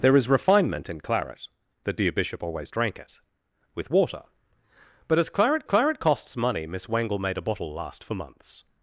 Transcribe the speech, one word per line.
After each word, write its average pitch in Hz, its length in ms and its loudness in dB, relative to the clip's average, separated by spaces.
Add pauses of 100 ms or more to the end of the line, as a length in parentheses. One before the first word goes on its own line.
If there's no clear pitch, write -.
There 135 160 6
is 120 100 4
refinement 135 600 2
in 82 100 -8
claret, 71 480 -4 (360)
the 101 100 -2
dear 92 180 2
bishop 90 300 -2
always 80 300 -6
drank 113 280 -2
it, - 220 -20 (540)
with - 160 -6
water: 170 320 0 (840)
but 160 100 4
as 165 100 0
claret 269 380 0
claret 269 380 2
costs - 360 0
money 117 300 0
Miss 85 220 -6
Wangle 110 320 -2
made 95 180 -4
a 87 40 -6
bottle 87 300 -4
last 78 320 -10
for 110 120 -6
months. - 480 -12 (200)